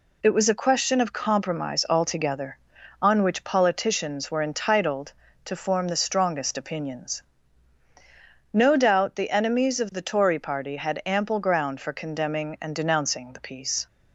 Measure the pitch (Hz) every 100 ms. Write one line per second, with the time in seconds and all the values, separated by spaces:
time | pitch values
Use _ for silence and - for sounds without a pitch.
0 | _ _ 220 208 220 220 262 262 - 254
1 | 226 - 220 208 196 165 147 143 - 165
2 | 165 165 151 139 139 - _ - - -
3 | 190 214 190 180 - 190 180 175 226 -
4 | 156 143 - 156 151 147 - 214 170 139
5 | 147 _ _ _ - 185 - 185 180 165
6 | - 190 185 147 135 - - 160 139 123
7 | - - _ _ _ _ _ _ _ _
8 | _ - - _ _ 214 254 302 247 190
9 | 196 - 190 202 226 240 262 247 214 185
10 | 180 214 196 160 - 139 135 143 156 151
11 | - 196 208 214 190 170 143 135 - 147
12 | 160 151 151 156 151 - 160 156 156 156
13 | 143 - 127 127 - 131 131 - - _
14 | _